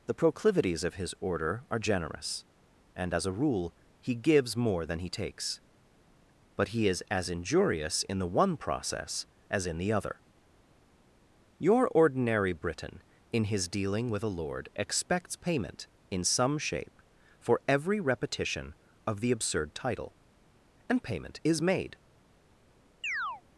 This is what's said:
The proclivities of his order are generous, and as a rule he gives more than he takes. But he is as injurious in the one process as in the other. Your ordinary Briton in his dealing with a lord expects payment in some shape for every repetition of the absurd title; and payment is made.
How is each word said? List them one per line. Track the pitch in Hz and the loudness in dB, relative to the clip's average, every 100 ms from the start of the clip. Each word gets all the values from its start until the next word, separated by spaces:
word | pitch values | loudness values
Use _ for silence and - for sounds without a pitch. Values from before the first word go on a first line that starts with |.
| - | -4
The | |
proclivities | 117 165 - 214 180 104 80 | 2 2 4 2 4 2 0
of | 85 | -2
his | - 87 - | -4 -8 -4
order | 95 82 80 110 - | -4 0 0 -2 -4
are | 113 | -2
generous, | 101 95 80 - - - - _ _ _ _ | 2 0 0 -6 -8 -10 -12 _ _ _ _
and | - 90 | -6 -2
as | 85 | 0
a | 95 | 0
rule | 95 151 107 85 - - _ | 0 0 0 -2 -8 -20 _
he | - | -4
gives | 120 151 151 120 107 | 0 6 6 6 0
more | 120 90 | 2 0
than | 78 85 | -2 -4
he | 87 | -4
takes. | - 82 - - - - _ _ _ _ _ _ _ _ - | -6 -6 -6 -8 -8 -12 _ _ _ _ _ _ _ _ -4
But | 95 | -2
he | 113 104 | 2 2
is | 90 - | 2 -2
as | 95 90 | -2 -2
injurious | 87 87 160 190 85 78 - | -6 0 2 4 0 -2 -4
in | - 98 | -2 -2
the | 90 | 0
one | 104 196 156 | 2 2 0
process | - 65 - - - - - _ _ | -4 -4 -4 -8 -6 -10 -10 _ _
as | 104 90 | -2 -2
in | 80 | -2
the | 95 | 0
other. | 110 - - _ _ _ _ _ _ _ _ _ _ _ _ _ _ | 0 -2 -10 _ _ _ _ _ _ _ _ _ _ _ _ _ _
Your | 147 240 254 | 4 4 6
ordinary | - 160 131 120 110 95 | 6 6 4 2 4 2
Briton | 85 87 - - - - _ _ | 0 -4 -6 -12 -14 -20 _ _
in | 117 104 | 0 2
his | 107 87 | 0 -2
dealing | 104 98 104 123 | -2 0 0 -2
with | 104 | -2
a | 110 | -2
lord | 87 76 65 - - | -2 -4 -6 -8 -6
expects | 104 - - 180 - - | -4 -4 0 -2 -2 -6
payment | 180 160 80 - - _ _ | -2 -2 -2 -10 -20 _ _
in | 92 | -2
some | 87 - 123 151 | 0 2 2 0
shape | - 80 - - _ _ - - | -2 -4 -6 -18 _ _ -20 -8
for | - 120 - | 2 2 4
every | 143 165 214 | 0 2 0
repetition | 143 123 - - 85 - 67 - _ _ - | 0 0 -2 -4 -4 -4 -8 -14 _ _ -6
of | 101 | -2
the | 123 | 0
absurd | 117 - 90 76 | 0 0 0 -2
title; | - 131 104 - _ _ _ _ _ _ _ - | -4 -4 -4 -8 _ _ _ _ _ _ _ -2
and | 247 | -2
payment | - 85 65 - | 0 -6 -6 -2
is | 151 160 | 0 2
made. | 170 165 67 - _ _ _ _ _ _ _ _ _ _ 1077 - 1077 906 - | 2 0 -2 -12 _ _ _ _ _ _ _ _ _ _ -8 -4 -6 -8 -16